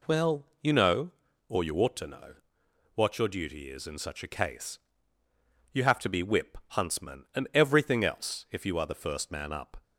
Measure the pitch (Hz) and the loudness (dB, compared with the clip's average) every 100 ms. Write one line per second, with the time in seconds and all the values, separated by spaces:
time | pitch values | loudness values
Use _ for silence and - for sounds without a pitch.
0 | - 160 165 147 - _ 147 147 95 95 | 0 2 2 0 -6 _ 2 6 6 6
1 | 175 _ _ _ _ 101 82 78 123 - | 0 _ _ _ _ -2 0 2 0 0
2 | 73 - 71 - _ _ _ _ _ - | -12 -12 -18 -20 _ _ _ _ _ 0
3 | 107 - 110 92 76 73 67 67 80 76 | 0 2 -2 -2 -6 -8 -12 -12 -12 -10
4 | 82 - - - 87 60 - - _ _ | -10 -10 -12 -4 -4 -4 -12 -14 _ _
5 | _ _ _ _ _ _ _ 135 127 127 | _ _ _ _ _ _ _ 2 4 2
6 | 104 92 95 101 - - _ - 87 - | 0 -2 2 0 0 -16 _ -2 -2 -4
7 | 71 69 - - 135 147 143 151 143 123 | -8 -16 -10 -8 0 4 6 4 4 2
8 | 92 - - - - - 101 85 78 80 | 2 0 -8 -10 -10 -6 -2 -2 -2 -4
9 | 82 73 - 76 73 76 64 - _ | -4 -4 -6 -8 -6 -8 -10 -18 _